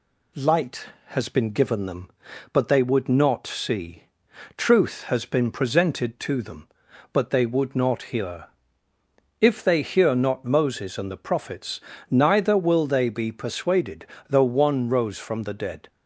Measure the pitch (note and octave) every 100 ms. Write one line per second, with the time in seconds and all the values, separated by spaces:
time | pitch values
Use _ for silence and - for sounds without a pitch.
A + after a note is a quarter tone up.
0 | _ _ _ D3+ C#3 E3 B2+ - - -
1 | _ - A#2 C3+ A2+ G#2 A#2+ G#2+ F#2+ F2+
2 | F#2+ _ - - - C#3+ A#2 C#3 B2+ C3+
3 | C3 C3 C#3+ B2 - - - A2 E2+ E2+
4 | _ _ _ - - - - A#3 A#2+ -
5 | - B2 - C3 A#2+ - B2+ C3+ F3+ -
6 | A#2+ - - C3+ G2 D#2 - _ _ -
7 | - C#3+ B2+ C3 A#2+ C3 C3+ B2+ B2+ A#2+
8 | - A#2+ F#2 F2 - _ _ _ _ _
9 | _ _ _ _ A#3 - - E3+ C3 F#3
10 | E3+ B2+ C3 C3 B2 D3 D3 - F#2+ -
11 | G2 F#2+ - E3+ - F2 - - - -
12 | - B2+ D3 G#3 G3+ G#3 E3+ E3+ D3 C3+
13 | B2 G#2+ A2+ A2 A#2+ - - F#3+ B2 D#2+
14 | - - _ C3+ B2+ B2 D3 C#3 A#2+ B2+
15 | A2+ F#2+ - A2 G#2 G#2 G2 D#2+ - _